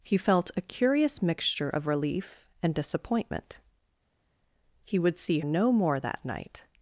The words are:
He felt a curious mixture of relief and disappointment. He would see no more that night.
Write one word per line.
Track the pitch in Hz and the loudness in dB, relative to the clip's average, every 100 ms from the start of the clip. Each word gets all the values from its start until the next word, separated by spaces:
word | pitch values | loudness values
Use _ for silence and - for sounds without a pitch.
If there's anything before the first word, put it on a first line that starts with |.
He | - 196 | 0 0
felt | - 185 - | 4 2 2
a | - | -6
curious | - - 247 285 302 - | -8 0 2 4 2 0
mixture | 175 165 - - 143 | -2 0 -2 -2 -2
of | 151 147 | -2 -2
relief | 147 147 180 - - _ _ | -2 0 -4 -6 -18 _ _
and | 165 | -2
disappointment. | 151 147 - - 233 - - _ - _ _ _ _ _ _ _ _ _ _ _ _ | -2 -4 -6 -2 -4 -2 -8 _ -20 _ _ _ _ _ _ _ _ _ _ _ _
He | - 190 | -2 2
would | 175 170 | 2 0
see | - 175 | -2 0
no | 147 165 233 | 2 2 4
more | 233 175 135 | 4 2 0
that | 127 - | -2 -6
night. | 131 101 - - - _ | -6 -8 -10 -18 -20 _